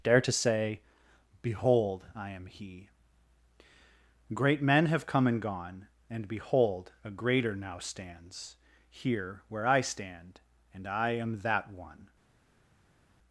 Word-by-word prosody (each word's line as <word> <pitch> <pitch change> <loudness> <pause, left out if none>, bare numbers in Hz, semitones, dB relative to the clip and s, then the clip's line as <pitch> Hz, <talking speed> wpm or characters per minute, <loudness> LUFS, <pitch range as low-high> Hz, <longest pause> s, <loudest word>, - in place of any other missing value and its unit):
Dare 120 +3 +7
to 125 0 0
say, 110 -3 +1 0.6
"Behold 110 -4 +2
I 100 -3 -10
am 95 -2 -13
he. 95 -1 -17 1.4
Great 140 +5 +3
men 140 +4 +6
have 160 -2 +1
come 135 -2 +3
and 115 -3 +2
gone, 95 -1 -8 0.2
and 115 -3 -8
behold 105 -4 +1
a 110 - -10
greater 115 +1 +1
now 95 -3 -10
stands 90 -2 -11 0.3
here 100 -6 -4
where 110 +1 -6
I 135 +1 +6
stand, 90 -7 -8 0.3
and 95 +1 -14
I 115 +4 0
am 115 -3 -4
that 110 -3 0
one." 90 -2 -18
110 Hz, 125 wpm, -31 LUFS, 95-120 Hz, 1.4 s, Dare